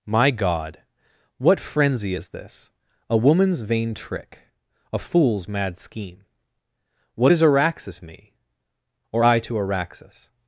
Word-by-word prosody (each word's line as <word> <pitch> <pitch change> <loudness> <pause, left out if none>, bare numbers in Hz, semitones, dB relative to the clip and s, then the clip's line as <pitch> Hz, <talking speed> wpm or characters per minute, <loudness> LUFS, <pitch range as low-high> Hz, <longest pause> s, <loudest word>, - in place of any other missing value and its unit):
"My 115 +6 +3
God! 85 - -3 0.6
What - - +4
frenzy 130 -10 -1
is 95 - -7
this! - - -15 0.4
A 115 - +3
woman's 165 +8 +3
vain 115 +1 -2
trick! - - -10 0.5
a - - -1
fool's 120 - +1
mad 100 -3 -4
scheme! 95 -1 -12 0.9
What 130 +8 +5
is 170 -2 +4
Araxes 150 - +2
me? 80 -1 -20 0.8
or 115 +1 +1
I 120 0 +5
to 115 0 -5
Araxes?" 95 -1 -6
115 Hz, 125 wpm, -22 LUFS, 100-140 Hz, 0.9 s, What